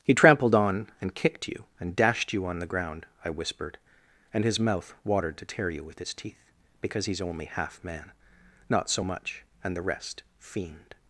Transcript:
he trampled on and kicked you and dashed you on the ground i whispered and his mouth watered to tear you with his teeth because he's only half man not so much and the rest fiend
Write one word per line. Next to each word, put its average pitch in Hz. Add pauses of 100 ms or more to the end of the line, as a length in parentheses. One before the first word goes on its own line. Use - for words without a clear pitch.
he 131
trampled 135
on 104 (120)
and 95
kicked -
you - (160)
and 87
dashed 117
you 95
on 87
the 87
ground 82 (200)
i 85
whispered 80 (540)
and 110
his 107
mouth 107
watered 87
to -
tear -
you 73
with 78
his -
teeth - (300)
because 101
he's 95
only 85
half -
man 80 (580)
not 110
so -
much - (180)
and 92
the 85
rest - (140)
fiend 82 (140)